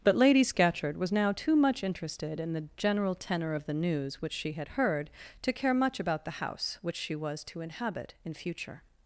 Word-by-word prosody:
But 200 Hz, -2 st, +7 dB
Lady 265 Hz, +1 st, +9 dB
Scatcherd 170 Hz, -, +3 dB
was 185 Hz, +1 st, -2 dB
now 205 Hz, -1 st, +4 dB
too 310 Hz, +10 st, +2 dB
much 275 Hz, -7 st, +5 dB
interested 160 Hz, -4 st, -5 dB
in 165 Hz, 0 st, -3 dB
the 155 Hz, -2 st, -5 dB
general 205 Hz, -2 st, +1 dB
tenor 165 Hz, -3 st, -3 dB
of 150 Hz, -1 st, -3 dB
the 150 Hz, -, -4 dB
news 150 Hz, -3 st, -2 dB
which 160 Hz, -, -5 dB
she 155 Hz, -, -3 dB
had 150 Hz, -2 st, -7 dB
heard 155 Hz, -, +1 dB, 0.3 s
to 255 Hz, -, +1 dB
care 255 Hz, +1 st, +2 dB
much 265 Hz, 0 st, +2 dB
about 155 Hz, -3 st, -2 dB
the -, -, -7 dB
house -, -, -3 dB
which 170 Hz, -1 st, -4 dB
she 160 Hz, -, -4 dB
was 150 Hz, 0 st, -5 dB
to 165 Hz, -, -9 dB
inhabit 190 Hz, +6 st, -6 dB
in 160 Hz, -2 st, -8 dB
future. 175 Hz, +2 st, -8 dB
170 Hz, 210 wpm, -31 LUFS, 155-205 Hz, 0.3 s, Lady